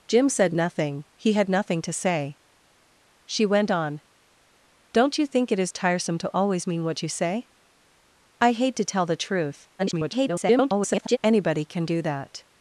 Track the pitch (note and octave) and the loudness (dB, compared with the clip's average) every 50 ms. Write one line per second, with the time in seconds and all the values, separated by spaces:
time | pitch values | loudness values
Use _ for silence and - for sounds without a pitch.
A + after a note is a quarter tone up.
0 | _ - A3 A#3 C4+ C#4 - - G3 E3+ E3+ E3 E3 F3 - - D#3 D3 C#3+ C#3+ | _ 4 4 4 4 4 4 2 2 2 2 0 0 0 0 -2 -2 -2 -4 -8
1 | D3 _ _ _ - A3 G#3 G#3+ G3+ F#3+ F#3+ F#3 G#3+ - F#3 E3 - - E3 - | -12 _ _ _ 0 2 2 2 2 2 0 0 0 0 -2 -2 -2 -4 -8 -2
2 | - F#3+ F3 D#3 C#3+ C#3 D3 _ _ _ _ _ _ _ _ _ _ _ _ _ | -2 -2 0 0 -4 -6 -10 _ _ _ _ _ _ _ _ _ _ _ _ _
3 | _ _ _ _ _ - - - A3 F#3+ G3+ G3+ G#3 G3 G3 E3+ D#3+ D3 D3 D3+ | _ _ _ _ _ -8 0 0 2 2 4 2 2 2 0 0 0 -2 -6 -8
4 | _ _ _ _ _ _ _ _ _ _ _ _ _ _ _ _ _ _ - A3+ | _ _ _ _ _ _ _ _ _ _ _ _ _ _ _ _ _ _ 2 2
5 | B3 C#4+ - - D4+ C#4 - B3+ B3 - G#3+ F#3+ F#3 F3+ - - - F3+ F3 F3+ | 2 2 2 -2 -2 0 0 0 0 2 0 0 0 -2 -4 -2 0 0 0 0
6 | - - E3+ E3 - - - F3+ G3 G3+ F#3+ F3 - F#3+ E3+ E3+ D#3+ E3 D#3 - | -2 -4 -4 -4 -4 -2 0 0 0 0 0 -2 -2 -4 -4 -2 -2 -4 -4 -4
7 | - D#3 - - F3+ E3+ F#3+ A#3 - _ _ _ _ _ _ _ _ _ _ _ | -6 -6 -4 -4 -4 -2 -2 -6 -8 _ _ _ _ _ _ _ _ _ _ _
8 | _ _ _ _ _ _ _ _ A#3+ A#3+ A#3+ A3 B3+ C4 A#3+ - G3+ - - F#3+ | _ _ _ _ _ _ _ _ 2 2 4 2 0 -2 0 -2 -4 -2 0 -2
9 | F3+ E3 E3 - - - G3 F#3 D#3+ C#3+ C#3+ - - _ _ - F#3+ F#3 - E3 | 0 0 -2 -4 -2 -2 -2 -2 -2 -2 -6 -10 -20 _ _ -4 -4 -2 0 -2
10 | D#3 D3+ - B3 C4+ C4 F3 E3+ - - A#3 B3+ C4+ C#4 - G3+ G3 - - - | -2 -2 -2 -2 -2 0 -2 0 2 2 4 4 4 2 0 -2 0 0 -2 -2
11 | - - A#3+ - - A3 A3+ G#3+ E3 F3 D#3 D3+ D3+ _ - F3+ E3 E3 E3 E3 | 0 -2 -2 2 2 4 4 4 2 2 -2 -2 -4 _ -4 -4 -2 -2 -2 -2
12 | D#3+ D#3+ C#3+ C#3 C3+ - - - _ _ _ _ | -2 -4 -4 -6 -8 -12 -16 -20 _ _ _ _